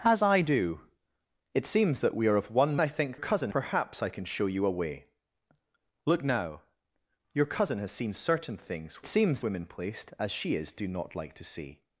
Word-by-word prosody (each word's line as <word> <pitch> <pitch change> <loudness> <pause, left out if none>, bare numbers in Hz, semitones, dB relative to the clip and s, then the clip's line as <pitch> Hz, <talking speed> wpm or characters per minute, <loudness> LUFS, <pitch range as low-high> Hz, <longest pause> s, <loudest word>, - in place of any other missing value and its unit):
"As 230 -2 +6
I 200 -2 +6
do. 90 - 0 0.7
It - - 0
seems 210 - +5
that - - +1
we 110 0 +1
are 105 - +5
of 100 - 0
one 135 +6 +3
I 160 - +4
think 145 -3 -3
cousin - - 0
perhaps - - -1
I - - -1
can 95 - -10
show 100 +3 0
you 95 +1 -1
a 100 - +2
way. 85 -4 -6 1.0
Look 170 0 +3
now, 105 - -2 0.7
your 145 0 +4
cousin 200 - 0
has 100 -1 -1
seen 110 0 +1
certain 165 - +1
things 80 -3 -10
seems 205 - +5
women 95 -7 -4
placed 95 +4 -7
as - - -2
she - - +1
is 75 -1 -5
do 105 - -6
not 90 -2 -7
like - - -9
to - - -11
see. 70 0 -4
110 Hz, 195 wpm, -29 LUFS, 90-155 Hz, 1.0 s, As